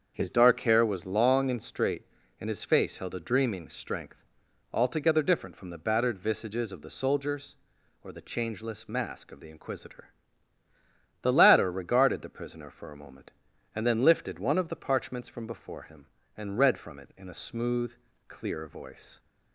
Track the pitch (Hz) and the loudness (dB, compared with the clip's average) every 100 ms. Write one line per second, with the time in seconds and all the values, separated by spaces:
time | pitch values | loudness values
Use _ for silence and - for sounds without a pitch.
0 | _ - 92 120 123 120 117 113 113 95 | _ -4 0 6 6 6 4 4 4 0
1 | 92 101 123 135 135 120 - - 107 87 | 0 2 4 4 2 -2 -6 0 0 0
2 | _ _ _ _ 104 104 - 151 98 - | _ _ _ _ -6 -6 2 2 2 -2
3 | 92 90 87 127 131 95 78 - - 92 | -6 -6 0 2 2 -2 -8 -14 -6 -6
4 | 76 - _ _ _ _ _ 104 120 160 | -6 -18 _ _ _ _ _ 0 0 2
5 | 156 156 143 170 95 - 92 85 110 110 | 4 4 2 0 0 -10 -10 -4 0 2
6 | 123 98 107 107 107 110 110 90 - - | 2 0 -2 -2 -4 -4 -4 -8 -12 -4
7 | 135 143 139 143 - - _ _ _ _ | 0 0 -2 -6 -10 -20 _ _ _ _
8 | 95 85 - - 117 101 113 107 - 123 | -14 -12 -6 -4 -4 -4 -8 -10 -6 -4
9 | 95 65 - 69 78 78 - 95 - - | -4 -8 -14 -16 -14 -12 -10 -10 -10 -18
10 | - _ _ _ _ _ _ _ _ _ | -20 _ _ _ _ _ _ _ _ _
11 | _ _ 127 135 202 156 95 92 90 120 | _ _ 0 6 8 8 4 -2 2 4
12 | 135 92 80 - 82 80 73 - 82 73 | 4 2 -6 -10 -12 -10 -14 -12 -12 -10
13 | 71 67 - _ _ _ _ 110 117 113 | -14 -16 -20 _ _ _ _ -2 0 4
14 | 135 165 - 85 104 170 165 - - 131 | 4 4 0 -4 0 0 -2 -8 0 -2
15 | - 127 - - 113 113 - 80 - 76 | 0 -10 -8 -10 -8 -10 -10 -10 -12 -18
16 | 69 _ _ - 101 101 135 104 87 71 | -20 _ _ -8 -6 2 2 2 -8 -14
17 | 69 - 95 85 - 113 120 120 120 - | -16 -14 -12 -10 -8 -4 0 0 -2 -8
18 | _ _ _ - 107 80 78 80 67 67 | _ _ _ -8 -4 -4 -6 -10 -12 -14
19 | - - _ _ _ | -18 -20 _ _ _